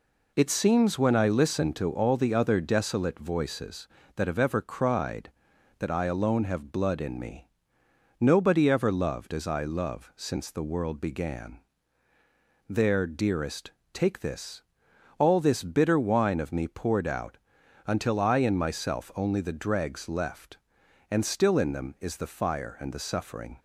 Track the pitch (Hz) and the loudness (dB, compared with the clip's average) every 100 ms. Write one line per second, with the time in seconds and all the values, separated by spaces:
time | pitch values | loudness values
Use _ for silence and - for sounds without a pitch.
0 | _ _ _ - 143 - 202 233 226 - | _ _ _ 0 2 4 4 6 4 4
1 | 131 120 107 110 156 - 80 - 90 - | 4 6 4 4 2 2 -2 0 -2 0
2 | 113 131 127 110 117 101 78 107 - 107 | 0 2 2 2 2 2 2 0 0 -2
3 | 90 - 76 85 73 - 53 - - _ | -2 -4 -4 -2 -2 -6 -12 -14 -20 _
4 | _ - 90 87 135 117 - - 127 117 | _ -4 -2 0 0 0 -4 -2 0 0
5 | 69 57 - _ _ _ _ _ 95 85 | -2 -6 -14 _ _ _ _ _ -4 -2
6 | 90 90 107 113 101 90 71 95 95 87 | 0 0 0 0 0 -4 -6 -2 -2 -2
7 | 73 62 58 55 _ _ _ _ _ _ | -4 -6 -10 -12 _ _ _ _ _ _
8 | _ _ 120 180 185 170 143 135 113 92 | _ _ 4 6 4 4 4 4 2 2
9 | 85 64 - 78 80 76 76 85 85 58 | 0 -2 -6 -6 -2 -4 -2 -4 -4 -6
10 | - - - 90 - - 78 85 82 76 | -14 -14 -6 -6 -6 -8 -4 -2 -4 -4
11 | 82 67 82 62 57 - _ _ _ _ | -6 -4 -6 -6 -12 -18 _ _ _ _
12 | _ _ _ _ _ _ - 101 110 98 | _ _ _ _ _ _ -4 2 4 4
13 | 90 80 104 87 71 - - _ _ - | 0 0 0 0 -4 -8 -14 _ _ -2
14 | 185 - 78 65 - - _ _ _ _ | -2 -2 -8 -8 -12 -16 _ _ _ _
15 | _ _ 151 180 151 123 90 85 160 160 | _ _ 2 4 4 2 0 2 4 4
16 | 104 113 107 85 73 85 82 - 117 110 | 4 2 2 0 -2 -2 -4 -4 0 0
17 | 82 65 57 _ _ _ _ _ - 107 | 0 -4 -6 _ _ _ _ _ -4 -2
18 | 123 104 101 127 123 95 82 - - 62 | 0 0 2 2 2 2 0 -2 -4 -6
19 | - - 101 101 87 80 104 104 78 65 | -6 -4 -2 0 -2 -6 -2 -2 -2 -8
20 | - 82 78 - - - _ _ _ _ | -6 -4 -4 -8 -20 -20 _ _ _ _
21 | _ 107 107 - 196 175 78 69 65 - | _ -2 -2 2 2 4 0 -4 -8 -8
22 | 90 - 80 - 95 73 60 - 67 67 | -10 -8 -12 -4 -4 -2 -6 -10 -10 -8
23 | - 90 - 57 58 64 | -6 -6 -6 -12 -12 -14